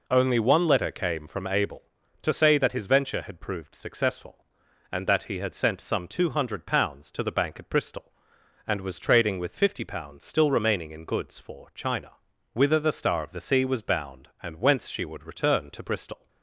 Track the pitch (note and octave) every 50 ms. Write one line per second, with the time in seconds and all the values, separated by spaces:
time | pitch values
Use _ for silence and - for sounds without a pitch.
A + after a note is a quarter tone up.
0 | _ _ B2+ B2+ C3 C3 B2 A#2 G#2+ A#2+ C#3+ E3+ F3 D#3+ C#3+ C3 F#2 E2 - -
1 | G#2 F2+ E2+ D#2 D2+ D#2 - G2 F#2+ F#2+ F#2+ G2+ G2+ E2 D#2 - _ _ _ _
2 | _ _ _ _ - D#3 D3 - D#3 D3+ D3+ C#3+ C3 B2 - A#2+ G2+ F#2+ C3 C#3
3 | C#3 - - F#2 - - F2+ - - - F#2+ E2+ D#2 _ - - - F2+ - -
4 | C3+ C3 - - - - - _ _ _ _ _ _ _ _ _ _ _ - F#2
5 | F#2+ F#2+ G2+ F#2+ - - G#2 F2+ F#2+ F#2+ - - - A#2+ G2 - - - A2 F#2+
6 | F2 - - - F3+ D#3+ A#2+ D3+ C3+ A2 G#2+ F2+ _ - D3+ D3 A2 D#2+ C#2+ C#2+
7 | - - - - A2+ G#2 - - F2 D#2+ - - - _ - D3 - - - -
8 | _ _ _ _ _ _ _ _ _ _ _ _ _ - G#2+ G2+ F#2+ F#2+ F2 -
9 | - - B2+ A#2+ A2+ G#2+ G2 F2+ F2 F2 - - G3+ G3 - - A2 - - F2
10 | D2+ D2 C#2+ - - - - D#3 D#3 D3 C3+ A#2 G#2+ A2 G#2+ F2+ D#2+ D#2 D#2 D#2+
11 | D#2+ - A#2 G2+ D#2+ - - - - - C#2+ C#2 C#2 - _ - - C3 B2+ G2
12 | - - - _ _ _ _ _ _ _ _ A#2 C3+ C#3 D#3 D#3 D3 D#3 - -
13 | - G2+ F2 E2 D#2 - - F2 - - C3+ C3 C3 C3 C3 A#2 - - F#2 D#2+
14 | D2 C#2 C2+ C2 C2 - _ _ - F2 D#2+ D#2+ G2 C#3 C#3+ B2+ - - - -
15 | F2+ D#2 D#2+ D2 - D#2+ - - - D3+ C#3 F#2+ C#2+ C#2+ - - F2 - G#2+ -
16 | - - - _ _ _ _ _